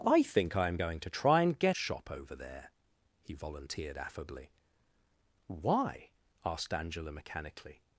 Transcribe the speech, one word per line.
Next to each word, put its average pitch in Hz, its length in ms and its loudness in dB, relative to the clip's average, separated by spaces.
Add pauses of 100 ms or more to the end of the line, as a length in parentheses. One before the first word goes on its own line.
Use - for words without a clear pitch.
"I 311 180 8
think 90 320 2
I 92 120 4
am 87 100 0
going 82 260 -2
to - 80 -8
try 156 320 6
and 170 180 2
get 185 160 4
shop - 340 -6
over 69 260 -10
there," 65 360 -12 (500)
he - 120 -12
volunteered 73 640 -8
affably. 69 520 -10 (1000)
"Why?" 101 600 -2 (340)
asked 80 300 -4
Angela 80 380 -6
mechanically. 76 720 -12 (160)